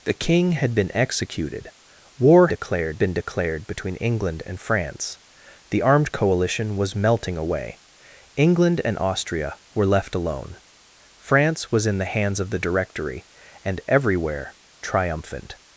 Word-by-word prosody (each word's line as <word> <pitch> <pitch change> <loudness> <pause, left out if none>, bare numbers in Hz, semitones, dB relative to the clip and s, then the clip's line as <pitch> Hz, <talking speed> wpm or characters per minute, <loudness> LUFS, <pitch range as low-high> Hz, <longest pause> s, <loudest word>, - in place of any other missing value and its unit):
The - - 0
King 175 +1 +2
had 130 -6 0
been 105 -6 +1
executed, - - -2 0.5
war 170 +7 +9
declared 80 - -3
been 90 - +1
declared 85 -2 -4
between 95 -1 -7
England 100 -8 -2
and 90 - -9
France, - - -3 0.5
the - - 0
Armed 145 +3 +5
Coalition 100 +2 0
was 100 -1 -2
melting 105 -4 +1
away, 80 0 -5 0.5
England 175 +3 +4
and 115 -3 -1
Austria 95 0 -3 0.2
were 105 -2 +2
left 95 -1 +1
alone. 80 -7 -5 0.6
France 150 +4 +2
was 110 -2 +2
in 105 -3 0
the 95 -1 -3
hands 100 -2 -1
of 95 -1 -4
the 90 - -3
Directory 95 +1 -3 0.4
and 95 -2 -4
everywhere 90 - +1 0.3
triumphant. 85 -4 -4
100 Hz, 135 wpm, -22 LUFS, 90-120 Hz, 0.6 s, war